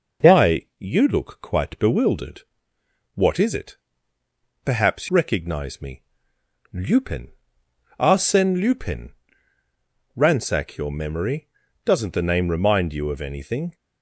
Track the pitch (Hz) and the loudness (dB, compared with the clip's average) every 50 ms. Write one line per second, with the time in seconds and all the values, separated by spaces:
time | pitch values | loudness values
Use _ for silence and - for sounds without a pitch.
0 | _ _ _ _ - 165 190 165 113 85 82 - _ _ _ _ 95 95 120 196 | _ _ _ _ 8 8 8 8 6 4 2 0 _ _ _ _ -10 -2 0 0
1 | 269 269 - 76 - - - _ - - - 80 71 - - _ 98 110 131 208 | 2 2 0 -2 -2 -4 -16 _ -10 -2 -2 -2 -2 -2 -4 _ 0 2 2 2
2 | 269 202 110 78 - - - - _ _ _ _ _ _ _ _ _ _ _ _ | 0 0 -2 -2 -6 -12 -14 -20 _ _ _ _ _ _ _ _ _ _ _ _
3 | _ _ _ 101 95 82 78 - 202 233 170 - - - - _ _ _ _ _ | _ _ _ 0 2 2 2 2 -2 0 -2 -8 -10 -10 -20 _ _ _ _ _
4 | _ _ _ _ _ _ _ _ _ _ _ _ _ - 123 110 110 95 - - | _ _ _ _ _ _ _ _ _ _ _ _ _ -4 -2 0 0 0 0 -2
5 | - - 180 180 - - 110 92 80 85 82 73 71 67 - - 71 69 64 - | -8 0 0 0 0 0 -4 -4 -2 -4 -6 -4 -6 -8 -10 -12 -12 -12 -12 -14
6 | _ _ _ _ _ _ _ _ _ _ _ _ _ _ - 90 92 117 202 262 | _ _ _ _ _ _ _ _ _ _ _ _ _ _ -10 -8 -2 0 0 0
7 | 262 - 80 62 60 - - _ _ _ _ _ _ _ _ _ _ _ _ - | 0 -2 -10 -10 -10 -14 -20 _ _ _ _ _ _ _ _ _ _ _ _ 0
8 | 131 147 185 180 - - - 196 190 190 185 180 190 240 262 262 - - 73 58 | 2 2 2 2 2 2 2 2 2 2 0 0 0 -2 -2 -2 -4 -8 -8 -8
9 | 60 57 - _ _ _ _ _ _ _ _ _ _ _ _ _ _ _ _ _ | -10 -16 -20 _ _ _ _ _ _ _ _ _ _ _ _ _ _ _ _ _
10 | _ _ _ 120 139 165 160 117 - - - 78 69 - - - 73 73 71 76 | _ _ _ 0 2 2 2 0 -2 -2 -4 -4 -4 -6 -8 -8 -6 -6 -4 -6
11 | 78 76 78 82 90 113 143 156 _ _ _ _ _ _ _ _ _ - 196 139 | -6 -6 -4 -4 -4 -4 -4 -6 _ _ _ _ _ _ _ _ _ 0 0 0
12 | 113 90 - 90 85 85 87 90 90 87 85 82 92 104 104 98 90 80 73 73 | 0 -4 -4 -2 0 0 0 0 0 0 0 0 2 2 2 2 0 -2 -4 -4
13 | 73 73 73 67 73 69 71 71 - _ 117 135 165 175 _ _ _ _ _ _ | -4 -4 -6 -6 -8 -10 -10 -12 -8 _ -6 -6 -6 -8 _ _ _ _ _ _